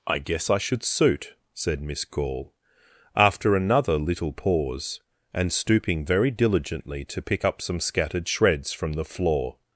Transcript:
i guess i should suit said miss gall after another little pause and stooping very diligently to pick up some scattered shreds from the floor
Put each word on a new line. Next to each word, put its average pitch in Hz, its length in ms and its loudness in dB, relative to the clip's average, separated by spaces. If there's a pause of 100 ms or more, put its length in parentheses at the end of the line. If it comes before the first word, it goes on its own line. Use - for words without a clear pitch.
i 76 120 0
guess 82 300 -4
i 101 80 4
should - 260 -2
suit - 520 0 (180)
said 76 280 -4
miss 73 240 -6
gall 67 480 -6 (640)
after 104 400 4
another 95 420 2
little 78 360 -2
pause 71 680 -2 (340)
and 90 200 0
stooping 92 520 0
very 101 260 2
diligently 85 760 -2
to - 160 -8
pick - 280 -2
up - 160 0
some 87 200 -4
scattered 82 480 -2
shreds 82 440 2
from 78 200 -4
the 78 120 -4
floor 73 520 0 (180)